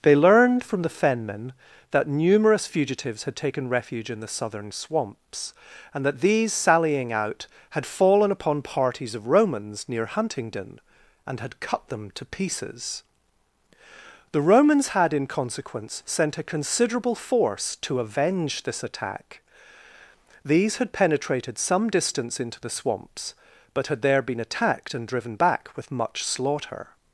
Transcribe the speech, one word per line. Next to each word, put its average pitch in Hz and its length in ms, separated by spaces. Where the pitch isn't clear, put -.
They 147 120
learned 233 480
from 185 180
the 165 80
Fenmen 117 600
that 147 160
numerous 196 580
fugitives 135 580
had 143 120
taken 135 340
refuge 120 400
in 113 100
the 110 80
southern 104 440
swamps, - 840
and 139 120
that 139 160
these 214 320
sallying 151 600
out 107 340
had 143 160
fallen 202 460
upon 147 300
parties 127 520
of 110 140
Romans 123 600
near 113 180
Huntingdon, 113 760
and 131 140
had 113 200
cut - 280
them 107 260
to - 100
pieces. - 800
The 151 100
Romans 277 480
had 170 220
in 143 140
consequence - 800
sent 156 320
a 156 60
considerable 226 720
force 151 680
to 127 180
avenge 143 640
this - 220
attack. - 580
These 175 320
had 240 140
penetrated 143 680
some 202 320
distance 143 500
into 120 200
the 117 100
swamps, - 640
but 135 140
had 123 140
there 135 200
been 117 180
attacked - 540
and 117 120
driven 117 300
back - 400
with - 160
much 120 320
slaughter. - 640